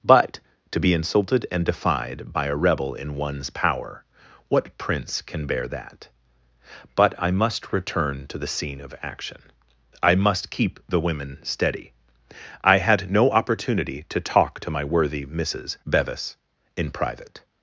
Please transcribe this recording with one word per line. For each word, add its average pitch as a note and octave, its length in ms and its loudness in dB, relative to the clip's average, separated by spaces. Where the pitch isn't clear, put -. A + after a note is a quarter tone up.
But, B2 360 6
to - 80 0
be F#2 140 4
insulted G2+ 580 2
and F2 140 0
defied B1+ 680 -2
by C#2+ 140 -2
a C#2+ 100 -2
rebel D2 380 2
in C#2+ 220 -8
one's C#2+ 340 -6
power, B1+ 540 -4
what - 300 0
prince - 440 -4
can D#2 240 -8
bear C2 220 -2
that? B1+ 400 -12
But G2+ 220 6
I F2+ 140 0
must G#2+ 420 0
return D2 540 -2
to - 100 -10
the C#2+ 100 -4
scene C#2 340 -6
of C#2 200 -14
action. - 400 -10
I F2 140 6
must G2 360 2
keep - 360 -2
the F2+ 120 2
women C#2+ 440 -4
steady. - 500 -4
I F#2+ 140 6
had F#2 340 2
no G#2 200 6
opportunity G#2+ 800 -2
to F2+ 120 -2
talk - 400 2
to - 100 -6
my D2 140 -2
worthy D2 400 0
Missus D2 600 -6
Bevis D2 520 -2
in D#2 140 -2
private. - 500 -6